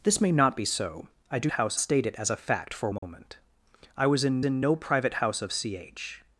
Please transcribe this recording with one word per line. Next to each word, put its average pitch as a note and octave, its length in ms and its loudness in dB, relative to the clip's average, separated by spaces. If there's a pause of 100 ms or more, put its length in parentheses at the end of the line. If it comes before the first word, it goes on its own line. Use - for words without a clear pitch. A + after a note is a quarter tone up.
This - 180 2
may F#3+ 100 4
not C#3 240 6
be G#2+ 100 -4
so, E2 440 -4 (200)
I C3+ 80 -4
do D3 140 0
house - 280 0
state C#3 280 2
it - 120 -4
as A2 140 -2
a G#2 40 0
fact - 380 -4
for A2 160 -4
moment. F#2 480 -10 (580)
I C3+ 100 0
was C#3 200 4
in C3 200 2
in C3+ 160 0
no D3 160 4
private C3 380 0
house A2 280 0
of G2 100 -6
C G2+ 240 -4
H. - 460 -14 (160)